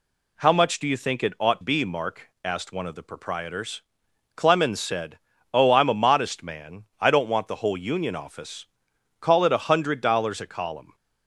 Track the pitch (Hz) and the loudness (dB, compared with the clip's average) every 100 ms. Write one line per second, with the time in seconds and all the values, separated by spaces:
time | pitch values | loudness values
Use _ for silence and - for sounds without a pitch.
0 | _ _ _ _ 147 170 170 - 143 131 | _ _ _ _ 4 4 2 0 -4 -4
1 | 135 127 107 - 110 117 92 151 107 85 | -4 -2 -4 0 0 0 -2 -2 -2 -4
2 | 85 - - _ 92 87 - 92 90 80 | -6 -10 -20 _ -6 -6 -8 -10 -10 -12
3 | - 80 - 87 85 90 113 - _ _ | -16 -14 -8 -8 -6 -8 -8 -12 _ _
4 | _ _ _ - 156 180 147 101 - 90 | _ _ _ 2 4 4 2 -2 -6 -6
5 | 80 - _ _ _ 123 131 127 143 107 | -8 -14 _ _ _ 4 6 6 4 2
6 | 120 143 117 - 87 78 76 95 107 _ | 4 2 0 -8 -12 -14 -14 -18 -20 _
7 | 120 147 113 110 104 101 107 92 95 175 | 2 4 2 -2 -2 -4 -2 -2 -4 -4
8 | 151 85 71 - 78 - - _ _ _ | -4 -6 -12 -16 -14 -16 -18 _ _ _
9 | _ _ - 170 175 120 - 160 147 139 | _ _ 2 4 4 0 2 0 0 -2
10 | 117 113 110 98 90 - 85 78 - _ | 0 0 0 -6 -10 -8 -8 -8 -16 _
11 | _ _ | _ _